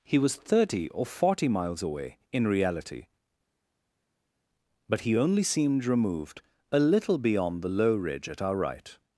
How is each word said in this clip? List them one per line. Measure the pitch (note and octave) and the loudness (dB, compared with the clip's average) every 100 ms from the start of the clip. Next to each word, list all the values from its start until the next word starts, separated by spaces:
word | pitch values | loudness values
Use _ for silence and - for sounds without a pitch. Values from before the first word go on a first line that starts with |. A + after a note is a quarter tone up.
He | - C#3+ | 0 2
was | C3+ | 2
thirty | - - A3 G#3+ G2 D#2+ | -2 0 2 2 -2 -4
or | - | -6
forty | B2 - F3 F#3+ D3 | -8 0 0 2 0
miles | G2 F2 E2+ | 0 -2 -2
away, | E2+ D2 C2 - _ | -4 -4 -8 -14 _
in | C3 A2 | 0 2
reality, | G2 F#2 E2 - A#1+ - _ _ _ _ _ _ _ _ _ _ _ _ _ _ _ _ _ - | 4 2 0 -8 -14 -16 _ _ _ _ _ _ _ _ _ _ _ _ _ _ _ _ _ -4
but | A2 | -2
he | - A2 | 2 2
only | D3+ G3+ | 2 2
seemed | G3 - D3 C#3 | 0 0 2 2
removed | B2 A#2+ G#2+ E2 D2+ - _ _ _ | 2 2 0 -2 -8 -14 _ _ _
a | C#3+ | 2
little | D3 G#3 - E3 | 4 2 0 0
beyond | A#2 G#2 F2+ F2 | 0 0 0 -2
the | F#2 | -4
low | G2 A2+ | 0 2
ridge | A2 E2 C#2+ - | 2 -2 -6 -10
at | D2+ | -6
our | F#2+ | -4
right. | G2 D#2 B1+ - - _ | -2 -4 -6 -18 -20 _